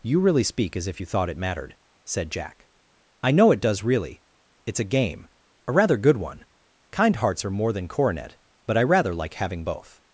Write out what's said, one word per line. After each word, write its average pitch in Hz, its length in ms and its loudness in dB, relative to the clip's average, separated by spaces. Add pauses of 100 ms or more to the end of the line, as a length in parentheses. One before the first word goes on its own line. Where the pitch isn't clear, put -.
"You 135 180 0
really 180 240 4
speak - 320 -2
as 90 120 -4
if 95 160 -8
you 92 60 -8
thought 92 240 -2
it 76 80 -8
mattered," 90 380 -6 (300)
said 82 240 -6
Jack. - 380 -10 (560)
"I 131 80 2
know 196 200 6
it 110 80 2
does 104 240 0
really. 110 380 -2 (440)
It's 113 140 -6
a 113 40 -2
game, 107 440 -2 (380)
a 123 60 -6
rather 170 260 4
good 131 200 4
one. 71 280 -10 (460)
Kind 214 260 2
hearts 104 260 0
are 101 60 -4
more 107 220 -2
than 92 160 -4
coronet, 101 500 -2 (280)
but 110 120 0
I 117 60 4
rather 143 300 2
like 80 200 -4
having 90 320 -6
both. - 400 -8 (100)